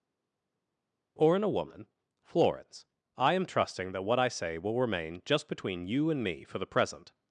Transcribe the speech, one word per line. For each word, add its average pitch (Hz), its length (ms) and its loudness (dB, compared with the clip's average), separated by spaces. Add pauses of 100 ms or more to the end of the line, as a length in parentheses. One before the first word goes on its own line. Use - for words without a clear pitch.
(1160)
Or 156 180 6
in 202 80 0
a 214 60 0
woman, 101 380 -4 (360)
Florence. 87 640 2 (320)
I 135 160 4
am 185 140 0
trusting 95 440 -2
that 95 140 -6
what 120 140 2
I 127 80 2
say 82 320 -4
will 107 200 -2
remain 90 460 -2
just 147 220 0
between 90 400 -6
you 147 240 0
and 143 120 -2
me 82 200 -4
for - 160 -10
the 95 80 -4
present. - 440 -2 (200)